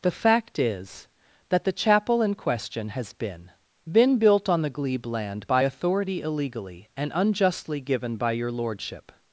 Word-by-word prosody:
The 180 -2 0
fact 225 +1 +3
is, 95 -5 -3 0.4
that 180 -1 +2
the 190 - 0
chapel 215 +4 +3
in 205 -2 +1
question 115 - -4
has 105 -1 -7
been 90 -5 -9 0.4
been 250 +6 +6
built 205 -3 +5
on 170 -2 +3
the 150 - -1
glebe 130 -4 -4
land 105 -2 -6
by 130 -1 +3
authority 180 +8 0
illegally 120 - -6
and 145 +2 -4
unjustly 185 -5 +1
given 125 -3 -3
by 115 +1 0
your 120 +1 -3
lordship. 120 -3 -6
140 Hz, 160 wpm, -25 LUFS, 115-190 Hz, 0.4 s, been